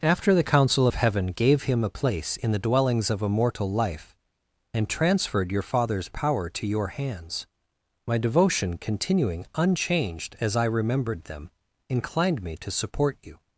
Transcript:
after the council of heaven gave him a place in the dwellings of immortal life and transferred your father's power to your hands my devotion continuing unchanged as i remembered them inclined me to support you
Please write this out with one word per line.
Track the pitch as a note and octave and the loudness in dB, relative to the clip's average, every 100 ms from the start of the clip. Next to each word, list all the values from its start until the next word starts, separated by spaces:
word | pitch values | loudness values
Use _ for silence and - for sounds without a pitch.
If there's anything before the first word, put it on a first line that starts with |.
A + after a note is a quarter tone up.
after | D#3 F3+ - | 2 2 6
the | F#3 | 4
council | - C#3+ C3+ - | 6 4 6 4
of | B2+ | 2
heaven | - A#2 G2+ F2+ | 4 2 2 -2
gave | - A#2+ C#3+ | 2 4 4
him | - A#2+ | 2 0
a | A2 | 0
place | - C3+ F2+ - - | 0 -2 -2 -6 -4
in | A#2 | 0
the | G#2+ | 0
dwellings | A2+ B2+ C3 A#2 G#2 | 2 2 2 2 0
of | G2+ | -2
immortal | G#2 G#2 A#2+ - G2 | 0 2 0 0 -2
life | G2+ A2 D#2+ - _ _ _ _ _ _ | 0 -2 -4 -14 _ _ _ _ _ _
and | A2+ G#2+ | -2 -2
transferred | - E3 G3 - G#2 F2+ | 0 2 2 0 -2 0
your | G2 | -2
father's | - B2 A#2 G2 F2 | 0 -2 0 -2 -4
power | - D3 A#2+ F2 | -4 -2 -2 -4
to | - | -6
your | G#2 G#2+ G2 | -4 -2 -4
hands | - C#3 F#2 E2 - - _ _ _ _ _ - | -4 -6 -6 -10 -12 -12 _ _ _ _ _ -4
my | A#2 | -2
devotion | A2+ C#3 F#3+ - F#2 E2+ | 2 2 2 2 -2 -4
continuing | - G#2 - F#3+ A2 E2+ - | -4 -4 0 0 0 -2 -6
unchanged | - F3 F3+ - F3 G#2 E2 - - | -2 0 0 0 -2 -2 -6 -12 -4
as | A2 | -2
i | A2 | 0
remembered | A#2 A2+ A2 C3+ A#2 F#2+ | 0 0 0 0 -2 -6
them | - D2+ D#2 _ _ _ _ | -8 -12 -12 _ _ _ _
inclined | B2+ - - F#3 D3 | -4 -2 -2 0 0
me | F2 D#2+ | -4 -8
to | - | -6
support | - G#2+ - C#3+ C3+ | -6 -4 -2 -2 -2
you | - D2+ _ | -18 -20 _